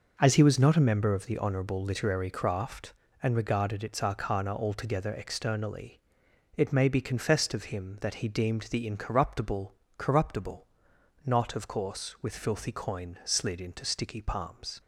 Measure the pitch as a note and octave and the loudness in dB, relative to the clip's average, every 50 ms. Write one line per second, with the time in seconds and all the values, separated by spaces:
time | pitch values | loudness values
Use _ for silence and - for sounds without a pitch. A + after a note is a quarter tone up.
0 | _ _ _ - D3 C3+ - - D3 D3 C3+ C3 B2+ D3 D#3+ E3 C#3+ A#2 A2 G#2 | _ _ _ 4 4 6 8 10 8 8 8 8 6 6 8 6 6 6 4 2
1 | G#2 G#2+ G2+ F#2+ - - A2 - - G#2 F#2+ F#2+ F#2 G2+ G2 F#2+ F#2+ G2+ F#2+ - | 2 2 0 0 -2 -4 -4 -2 -2 -2 -2 -2 -4 -4 -4 -4 -2 -2 -2 0
2 | - G#2+ F#2 F#2 F#2 F#2 - - - G#2+ F2+ F#2 A2 - - - - - - _ | 0 0 0 0 -2 -4 -4 -2 -2 0 0 0 -4 -6 -8 -16 -16 -18 -20 _
3 | _ _ _ _ - C3 A#2+ A#2 G#2+ - A2 G2+ G2+ G2+ G#2+ G2+ A2 G#2+ - - | _ _ _ _ -2 0 0 0 2 2 0 2 2 0 -2 -4 -6 -8 -4 -2
4 | A2+ G2+ F#2+ - - - G#2+ G2 F#2+ G2+ G2+ A2+ A2+ G#2+ G#2 - - G#2+ A2 F#2+ | -2 -2 -2 -2 -2 -2 0 0 0 -2 -4 -2 -2 -2 -2 -4 -4 -4 -4 -2
5 | F#2 G#2 G#2+ - - - - - - A2+ A2 G#2+ G#2+ G#2 G2 F2+ F2+ A#2+ - _ | -2 -4 -6 -6 -8 -8 -8 -4 -2 -2 -2 -2 -4 -6 -6 -10 -12 -14 -18 _
6 | _ _ _ _ _ _ _ _ _ _ - - D3+ - C#3 C3+ C3 C#3 C3 C3 | _ _ _ _ _ _ _ _ _ _ 0 0 2 4 4 4 4 6 4 2
7 | - - B2+ A#2 - - D#3 C#3+ - - - G#2+ - - - G2+ F#2 F#2 G2+ G#2 | 0 0 -4 -2 4 2 4 4 2 -2 -2 -6 -6 -6 -8 -8 -8 -8 -8 -6
8 | - G#2+ - - - A2+ G#2 - A2+ A2 A2+ A2 - - - A#2 A#2 A2 G#2 G2 | -6 -6 -4 -4 -6 -2 0 0 0 2 0 -2 -2 -2 -4 -4 -2 -4 -6 -6
9 | - - A2+ B2+ D3+ - - - A2 - G#2+ G2 G2 - _ _ _ _ _ - | -6 0 2 2 2 2 0 -4 -2 -2 -2 -4 -4 -8 _ _ _ _ _ -4
10 | - - C3 D3+ D#3+ - - A2 F#2 F#2 - - _ _ _ _ _ _ _ _ | 0 4 4 4 4 2 -4 -6 -6 -6 -12 -12 _ _ _ _ _ _ _ _
11 | _ _ _ _ - C3 B2 A#2 A#2 - - A2+ - - - A#2 G2 F#2+ G2+ - | _ _ _ _ -2 2 2 2 2 0 -6 -8 -8 -4 -4 -4 -4 -4 -6 -8
12 | - - - _ - A2 - - - - G#2+ - - B2 - - - - G2 F2+ | -10 -12 -12 _ -6 -6 -6 -4 -2 -2 -2 -2 -4 -6 -6 -6 -6 -6 -6 -6
13 | F2+ F2 F2 - - - - - - G#2+ F2+ F2 F#2 F2+ - - - - - - | -8 -10 -12 -10 -4 -2 -2 0 0 -2 -4 -4 -8 -10 -12 -8 -6 -6 -4 -4
14 | A#2 - - A2 - - - G2+ E2+ E2+ - - - - - - _ | -4 -6 -6 -6 -6 -4 -4 -4 -6 -8 -12 -12 -12 -12 -12 -12 _